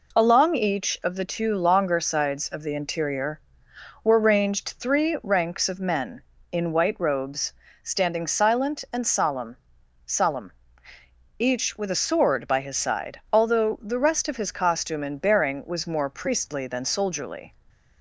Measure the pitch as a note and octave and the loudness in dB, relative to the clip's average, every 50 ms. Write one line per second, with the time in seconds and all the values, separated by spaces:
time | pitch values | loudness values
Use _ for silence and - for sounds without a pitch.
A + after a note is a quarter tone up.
0 | _ _ - A3 A3+ A#3 A#3 B3+ C#4+ E4+ F4 B3+ G#3+ G#3 G3 G3+ - - - - | _ _ 2 4 6 8 8 6 6 4 2 0 0 0 0 -2 -2 -4 -6 -2
1 | - F3+ F3+ F#3+ F#3 - - - A3 A3+ G#3 F#3+ F3 E3+ F3+ G3 G3 F3+ F3 E3+ | -4 -4 -4 -4 -6 -6 -4 -2 -2 -2 0 2 4 4 4 4 4 2 0 0
2 | - - - D#3 D3 C#3+ C#3+ C#3+ - - - D#3 D3+ D3+ D3 D3 D3 - - E3 | 0 -2 0 0 0 0 -2 -4 -6 -8 -8 -6 -6 -4 -4 -4 -4 -4 -4 -2
3 | D#3 C#3+ C#3 C3+ C3+ D3 D#3 - _ _ _ _ _ _ - - - - - - | -2 -2 -2 -2 -4 -4 -6 -8 _ _ _ _ _ _ -20 -20 -20 -20 -20 -2
4 | _ A3 A3+ A3+ G#3+ A3 G#3 G3+ G3+ G3+ G3+ - - - - _ - B3 C#4 D4 | _ 4 4 6 6 6 4 4 2 0 -2 -4 -6 -10 -12 _ -2 0 2 2
5 | D#4 D#4+ E4+ - - F#3+ G3+ F#3 E3+ E3+ F3 - - - F3+ F#3+ F#3+ F#3 E3+ C#3+ | 2 0 -2 -4 0 2 2 2 2 0 -4 -4 -4 -4 -4 -4 -2 0 0 0
6 | B2+ G2 - C3 - _ _ _ - _ - E3+ E3+ E3+ D#3 E3 E3+ G3+ G#3+ - | -2 -4 -8 -16 -18 _ _ _ -16 _ -4 -2 -2 2 2 2 2 2 0 -2
7 | F3+ D#3 C#3+ C3+ C3 C3+ C#3+ D3+ - - - - _ - - _ _ - - - | -2 0 0 0 -4 -6 -6 -8 -8 -8 -10 -16 _ -20 -20 _ _ -8 -2 0
8 | F#3 F3 E3+ E3 E3+ - - - G#3 G#3+ A#3 B3 C4 C#4+ D4+ - - _ - B3 | 0 0 0 -4 -4 -4 0 2 2 4 4 2 0 -2 -4 -6 -10 _ -6 -4
9 | A#3 - - - F3+ D#3 C#3 B2+ A#2+ A2+ B2 _ _ _ - _ _ _ _ _ | -2 -2 0 0 0 0 0 -4 -8 -8 -12 _ _ _ -20 _ _ _ _ _
10 | _ - - - G3 E3+ C#3+ B2+ G#2 F2+ - _ _ _ _ _ _ - - - | _ -8 -2 0 0 0 0 -2 -8 -10 -20 _ _ _ _ _ _ -20 -20 -20
11 | - _ _ _ _ _ _ - A#3 B3+ B3+ A3+ - - - - G#3 F#3+ F3+ - | -20 _ _ _ _ _ _ 0 2 2 2 2 -2 -6 -4 -6 -4 -4 -2 -2
12 | - - D#4+ E4+ C4+ F3 C3+ A#2+ A2+ - C3+ C3+ C3 C#3 - - - C3+ A2+ F#2+ | 0 0 2 4 4 4 2 0 0 0 0 0 0 -4 -6 -4 -2 -2 -2 -2
13 | - - A#2 - _ - - A3 A3+ A3+ A#3 A3+ A3 A3 A3 - - G3+ A#3+ B3 | -4 -8 -12 -16 _ 2 4 4 4 4 2 2 2 0 -2 -4 -6 -6 -2 2
14 | C4 D4+ D#4+ - - - B3+ - G#3 - - - F#3 F3 E3+ E3 - - D#3+ D3+ | 2 2 2 0 -4 -4 -4 -4 -6 -6 -4 0 2 2 2 0 -2 -4 -4 -4
15 | D3 C#3+ D3 C#3 - G3 G#3+ G3 D#3 C#3 C#3 C#3 - - F3 E3 - F3 E3 D3+ | -4 -6 -6 -2 2 4 4 4 4 0 -2 -6 -6 -6 -6 -6 -4 -2 -2 -2
16 | C#3+ C#3 _ - - C4+ B3+ - - _ D3 C#3 C3 B2+ B2+ B2 C3 - - G3+ | -2 -2 _ -6 -2 -2 -2 -2 -4 _ -6 -6 -4 -4 -6 -4 -4 -4 -2 -2
17 | G3 F#3+ - - C3 F2+ E2+ C#2+ - - _ _ _ _ _ _ _ _ _ _ | -2 -2 -2 -6 -8 -8 -10 -12 -12 -18 _ _ _ _ _ _ _ _ _ _